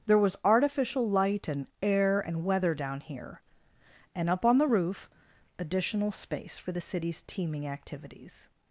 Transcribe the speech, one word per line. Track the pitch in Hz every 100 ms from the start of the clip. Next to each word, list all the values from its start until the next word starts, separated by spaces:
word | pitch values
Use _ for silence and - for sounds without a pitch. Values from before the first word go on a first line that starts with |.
There | - 214
was | 196 -
artificial | 202 226 277 - 254 269 226
light | 196 196 202 -
and | 143 135 _
air | 202 196 196 196
and | - 165
weather | 175 190 175
down | 147 139 139
here, | - 143 - 175 _ _ _ _ _ - _
and | - 170
up | 180
on | 233 254
the |
roof | 302 214 170 196 - _ _ _ _ -
additional | 156 185 - 208 208
space | - - 151 165 -
for | -
the | 175
city's | - 175 165 160
teeming | - - 170 151 147
activities. | 143 - 147 147 - - - - _ _